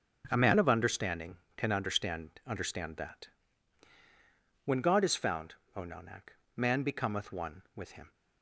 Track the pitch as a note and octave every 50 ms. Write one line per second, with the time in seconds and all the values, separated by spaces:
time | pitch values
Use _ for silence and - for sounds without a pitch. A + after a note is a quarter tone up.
0 | _ _ _ _ - - B2+ A#2+ B2+ A#2+ - G#3 G3 C#3+ A#2 A2+ A2+ A#2 - -
1 | - F#2 E2+ E2+ D#2+ F2 F2 - _ _ _ - - A2 G#2 G2 F#2+ F#2+ - -
2 | - F#2 E2 D#2+ D#2+ D#2 _ - _ B2 A2+ F2+ F#2 - - F#2 E2+ D#2+ D#2+ D#2
3 | D#2 D2 - _ - - _ _ _ _ _ _ _ _ _ _ - _ - -
4 | - _ _ _ _ _ _ _ _ _ _ _ _ - C3+ B2+ B2 E3+ F#3 G#3
5 | G3 E3+ - - - G#2+ F2 D#2+ D#2 D#2+ - _ _ _ _ G2+ F2+ F2 E2 E2
6 | F2 F#2 F#2+ F#2+ _ - - _ _ _ _ - B2 B2 B2+ C#3 C3+ C#3 - -
7 | C3+ A2 G#2 G#2 - - - F2+ E2+ D#2 D#2 F#2 - _ _ G2+ F#2 - - -
8 | D#2 - _ _ _ _ _ _